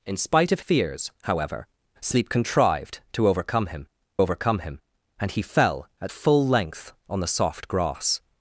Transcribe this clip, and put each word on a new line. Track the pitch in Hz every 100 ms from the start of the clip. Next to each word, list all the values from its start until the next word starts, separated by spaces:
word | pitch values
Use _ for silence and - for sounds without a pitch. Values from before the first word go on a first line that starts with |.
In | - 95
spite | - 160 175
of | 185
fears, | - 156 82 71 - _
however, | - 85 76 57 - _ _ _
sleep | - 127 -
contrived | 123 117 - 110 76 - - _
to | - 107
overcome | 90 - 117 98
him | 78 71 _ _ -
overcome | 92 87 117 104
him, | 82 71 _ _ _ _
and | 101
he | -
fell | - - 113 69 - _
at | 95
full | - 151 147 135
length | 123 82 - - _ -
on | 98
the | 87
soft | - 90 - -
grass. | 95 82 69 - - _ _